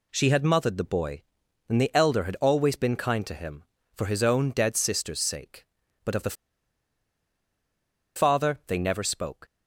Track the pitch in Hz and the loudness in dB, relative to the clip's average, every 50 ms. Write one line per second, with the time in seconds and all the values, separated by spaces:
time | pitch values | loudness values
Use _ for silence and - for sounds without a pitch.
0 | _ _ - - 143 131 143 143 139 160 165 165 - 123 95 92 92 - 101 90 | _ _ -2 0 2 4 4 4 4 4 2 4 2 0 -2 -2 -4 -2 -2 -2
1 | 80 73 73 73 _ _ _ _ _ _ _ _ _ - 113 117 131 - - 147 | -2 -2 -6 -10 _ _ _ _ _ _ _ _ _ -2 2 2 2 4 4 4
2 | 160 156 131 110 85 90 92 - 135 135 147 147 143 147 135 - 131 120 120 - | 4 4 2 0 -2 -2 -4 0 2 2 4 4 2 0 0 0 -2 -2 -2 -2
3 | - 123 117 110 101 - 80 78 85 78 73 73 _ _ _ _ _ _ _ - | -2 -2 -2 -2 -2 -6 -10 -10 -10 -10 -10 -12 _ _ _ _ _ _ _ -6
4 | 110 98 104 101 117 117 123 131 139 139 120 127 110 110 - - - - 98 - | -4 -2 0 2 2 2 2 2 0 0 0 0 0 0 0 -2 -2 -2 -2 -4
5 | - - 78 - - - - 73 - _ - - _ _ _ _ _ _ _ _ | -4 -6 -6 -4 -4 -4 -4 -8 -12 _ -20 -20 _ _ _ _ _ _ _ _
6 | _ 113 101 104 - - - - _ _ _ _ _ _ _ _ _ _ _ _ | _ -4 -4 -2 -4 -6 -10 -10 _ _ _ _ _ _ _ _ _ _ _ _
7 | _ _ _ _ _ _ _ _ _ _ _ _ _ _ _ _ _ _ _ _ | _ _ _ _ _ _ _ _ _ _ _ _ _ _ _ _ _ _ _ _
8 | _ _ _ - 160 143 143 143 147 151 147 - _ - 95 90 90 92 95 101 | _ _ _ 2 2 2 4 2 0 -2 -2 -4 _ -4 -2 -2 0 -2 -2 -2
9 | 101 - - _ 90 76 65 _ - _ _ _ _ | -4 -6 -4 _ -8 -10 -8 _ -20 _ _ _ _